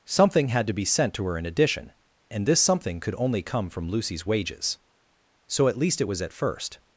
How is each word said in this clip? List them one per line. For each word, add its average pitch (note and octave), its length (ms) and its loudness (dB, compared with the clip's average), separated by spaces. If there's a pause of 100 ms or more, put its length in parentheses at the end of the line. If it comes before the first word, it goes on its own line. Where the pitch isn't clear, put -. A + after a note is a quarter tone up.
Something F#3 420 4
had A#2 200 2
to A2 60 0
be G2 120 0
sent B2 300 2
to G2+ 100 -2
her F2 120 -2
in E2 80 -4
addition, F2+ 480 0 (360)
and G2+ 160 -2
this D#3 160 4
something G2 380 0
could - 180 -4
only A#2+ 240 0
come G2 280 -4
from E2+ 200 -6
Lucy's F2+ 360 -4
wages. G2 520 -2 (720)
So C3+ 200 2
at A#2+ 100 0
least D#3+ 240 0
it G#2 60 0
was F#2 160 -2
at E2+ 120 -6
first. - 460 -6 (160)